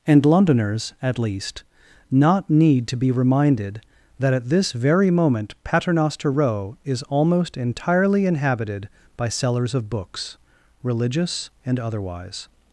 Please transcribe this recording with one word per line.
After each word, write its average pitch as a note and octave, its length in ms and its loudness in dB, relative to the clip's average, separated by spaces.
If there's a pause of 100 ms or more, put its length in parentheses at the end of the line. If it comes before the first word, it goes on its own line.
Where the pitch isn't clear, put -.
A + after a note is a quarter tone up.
And D3 180 6
Londoners C#3 760 2
at B2+ 180 -4
least G#2 440 -6 (460)
not D#3+ 400 4
need D3+ 380 4
to B2+ 100 -6
be B2+ 140 0
reminded B2+ 720 0 (380)
that C3 140 0
at B2 160 -4
this F3+ 220 0
very D#3 380 2
moment D3 540 0
Paternoster D#3+ 680 0
Row B2 560 -2
is C3 180 -4
almost E3 540 0
entirely F#3 680 0
inhabited A#2 640 -2 (280)
by A#2+ 120 -4
sellers B2 460 -2
of A2 140 -4
books, - 480 -10 (460)
religious B2 680 -4 (140)
and B2+ 140 0
otherwise. F#2+ 720 -8 (240)